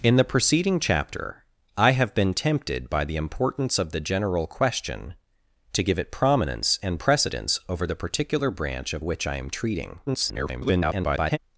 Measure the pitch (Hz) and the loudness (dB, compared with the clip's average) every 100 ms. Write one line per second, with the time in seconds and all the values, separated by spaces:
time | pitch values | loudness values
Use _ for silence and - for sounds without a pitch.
0 | 117 127 127 131 - 156 190 180 - 80 | 6 6 4 2 4 2 2 0 2 0
1 | 73 - - - _ _ _ - 117 131 | 0 -8 -8 -12 _ _ _ 2 4 4
2 | 120 - 98 90 151 151 - 64 64 76 | 2 2 2 2 0 0 -2 -6 -2 -2
3 | 73 78 78 - 127 - 131 - 82 82 | 0 -2 -4 -2 -2 -2 -2 -2 -2 -4
4 | 78 95 101 87 80 - 127 - - 55 | -2 -2 0 0 -2 0 0 0 -6 -8
5 | 50 - _ _ _ _ _ - - 82 | -10 -14 _ _ _ _ _ -2 0 0
6 | - - 135 143 76 58 - - 95 85 | -2 0 2 4 2 -2 -2 -2 -2 0
7 | - 143 - 60 53 - - 87 87 82 | 2 2 2 -2 -4 -4 -4 -4 -2 -4
8 | 90 - 147 151 139 90 73 65 64 76 | -4 -4 -2 0 -2 -2 -4 -4 -6 -4
9 | 80 80 - 69 65 - 117 90 50 - | -4 -2 -2 -4 -6 -4 -2 -2 -4 -8
10 | - 131 - - - - - 90 87 98 | -4 -2 -2 -4 -4 -2 2 2 2 0
11 | 76 71 78 151 _ | 0 0 2 0 _